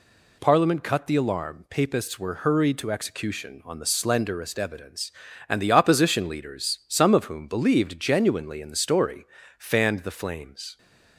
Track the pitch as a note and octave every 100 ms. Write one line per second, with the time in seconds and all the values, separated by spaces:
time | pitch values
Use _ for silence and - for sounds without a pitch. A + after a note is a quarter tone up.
0 | _ _ _ _ - D#3 E3 E3 - C#3+
1 | - D3 A#2+ F#2 D#2 D#2 - - C#3 B2+
2 | - - F#2 F2 D3+ D3+ D3+ C3+ A2 G#2+
3 | - - G#2+ G2 - C2+ E2+ D#2+ D2+ -
4 | A#2 A#2+ G#2 F2+ E2 - G2 D#2 C#2 -
5 | - - - - - G#2 G2+ B2 E3+ C#3
6 | D#3+ - F2 D#2 C#2+ C#2 - - _ -
7 | E3+ G3 - D#2 D2+ G#2+ G3 G3 F2+ E2+
8 | - D3+ A3 G2 D#2 D2+ D2+ D#2 - F3
9 | G2+ - - - - _ - A2+ A2 G#2
10 | F#2 - F#2+ E2 C2+ C#2 - - _ _
11 | _